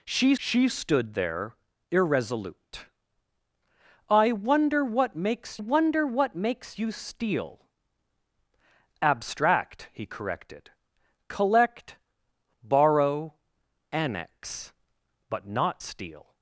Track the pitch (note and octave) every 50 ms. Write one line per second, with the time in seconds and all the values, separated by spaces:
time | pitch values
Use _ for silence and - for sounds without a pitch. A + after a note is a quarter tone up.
0 | _ - - - B3+ C4+ C#4 A#3 - - - A#3+ C4 B3 - - - - D#3+ C3
1 | A2+ A2 G#2 G#2 F2+ E2+ E2 E2+ G2+ A2+ _ _ _ _ _ _ _ _ E3+ F#3
2 | F#3 D#3+ D3 C3 A#2 G#2 B2 A2+ G2 F2+ D#2 _ _ _ - - - _ _ _
3 | _ _ _ _ _ _ _ _ _ _ _ _ _ _ _ _ _ _ _ _
4 | _ - G#3 G#3+ G#3+ A#3 A#3+ G3+ G3 A#3 C#4+ D4+ D4+ D4 D4 D4 C#4+ B3 G#3+ B3
5 | C4 - - D3+ F3+ G#3 A#3 A3+ - - - - G#3 G#3+ C4+ D#4 D#4+ D#4+ D4+ D#4
6 | D#4 C#4 A#3 B3+ C#4+ - - E3 G3 A3+ B3+ B3 - - - - A3 A3+ G#3 -
7 | - - - _ A#3 G#3+ F3+ A#2 E2+ C#2+ - _ _ _ _ _ _ _ _ _
8 | _ _ _ _ _ _ _ _ _ _ _ _ _ _ _ _ _ _ _ _
9 | E3+ D3+ C#3 - - - - - D3 E3 F3+ A#2+ - _ - - - - _ -
10 | G#2+ - - - G#2+ F#2+ F2 - - - D#2 D2 _ - _ _ _ _ _ _
11 | _ _ _ _ _ _ - - G3+ F#3+ G#3+ A#3 A#3+ - _ - _ - - _
12 | _ _ _ _ _ _ _ _ _ _ _ _ - A2 C3+ C#3 D3 D#3 D3+ D3
13 | C#3+ C#3+ C#3+ D3 D#3+ D#3 _ _ _ _ _ _ _ _ _ _ _ _ - D#3+
14 | D#3+ C3+ G#2 F2 E2 _ _ _ - - - - - - _ _ _ _ _ _
15 | _ _ _ _ _ _ - F#2+ F2 G2+ G#2 A#2+ D3+ F3+ - _ - - - -
16 | G2 E2 D#2 D2 - _ _ _